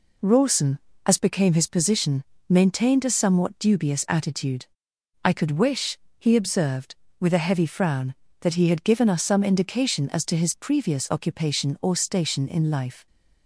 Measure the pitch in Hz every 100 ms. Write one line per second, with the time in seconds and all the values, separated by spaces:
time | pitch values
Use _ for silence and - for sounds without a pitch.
0 | _ _ 196 247 269 - 143 139 - -
1 | - - 196 - 190 165 - 180 160 214
2 | 151 139 - - _ 180 190 - 240 269
3 | 254 - 202 185 180 - 208 202 147 143
4 | - 170 156 139 139 127 - _ _ _
5 | _ _ 190 175 156 147 254 262 - -
6 | - _ 233 233 190 202 147 131 - -
7 | - _ 180 175 160 180 160 - 180 135
8 | 131 - - _ 175 170 170 165 - 226
9 | 226 170 - 202 202 185 185 240 262 -
10 | 139 170 - 165 170 - - 294 214 139
11 | - 156 175 - 156 139 139 147 185 175
12 | - 190 156 - 135 165 156 147 127 -
13 | _ _ _ _